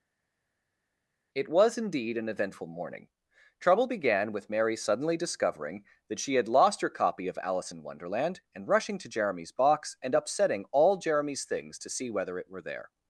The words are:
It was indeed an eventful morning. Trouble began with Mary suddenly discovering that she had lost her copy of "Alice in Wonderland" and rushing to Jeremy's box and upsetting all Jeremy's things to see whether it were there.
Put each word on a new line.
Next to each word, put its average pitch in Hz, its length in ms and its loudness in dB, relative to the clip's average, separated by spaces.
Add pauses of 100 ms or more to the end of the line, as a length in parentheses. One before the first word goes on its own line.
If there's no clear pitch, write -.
(1300)
It 139 140 -2
was 208 280 6
indeed 147 400 -4
an 113 120 -4
eventful 98 380 -4
morning. 82 420 -10 (500)
Trouble 196 280 4
began 113 460 0
with 101 160 -6
Mary 110 280 2
suddenly 147 400 0
discovering 92 680 -4 (260)
that 107 100 -6
she 139 160 -2
had 117 120 4
lost 151 340 4
her 165 80 0
copy 92 380 0
of 87 140 -4
"Alice 92 320 -4
in 82 120 -16
Wonderland" 90 580 -4 (120)
and 98 140 -12
rushing 185 320 0
to - 100 -14
Jeremy's 98 420 -2
box 147 500 2
and 131 120 -2
upsetting 147 580 0
all 175 260 6
Jeremy's 147 480 -2
things 78 340 -6
to - 100 -12
see 123 220 -6
whether 92 260 -2
it - 120 -8
were 92 120 -12
there. 71 300 -10 (180)